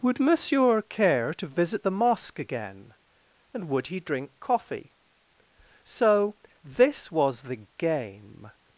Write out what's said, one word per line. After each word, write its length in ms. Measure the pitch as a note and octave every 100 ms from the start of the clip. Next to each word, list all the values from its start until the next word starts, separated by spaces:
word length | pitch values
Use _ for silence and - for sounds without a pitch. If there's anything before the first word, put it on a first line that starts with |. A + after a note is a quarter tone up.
Would 160 | B3 B3
Monsieur 640 | C4 E4+ - C#4 B3+ A3
care 520 | - - G3 C3 A#2+
to 140 | D#3+ D#3
visit 360 | D3+ F3 G#3
the 80 | F#3+
mosque 480 | F#3+ A#3+ A#3 - -
again, 540 | D3 A#2+ G#2 G2 G2 _ _ _ _ _ _
and 140 | A#3+ E3+
would 200 | C3+ -
he 120 | F#3
drink 320 | E3 C3+ C#3 _
coffee? 540 | - A#3 - A#2+ - _ _ _ _ _ _ _ _ _
So 540 | - - A3 G#3 G#3 - - _
this 480 | D3 C3 C4 C#4+ -
was 320 | D#3+ C#3 A#2+
the 160 | C3 A#2+ G#2+ -
game! 720 | E3 D#3 A2 G2 G#2 - G#2+ _ _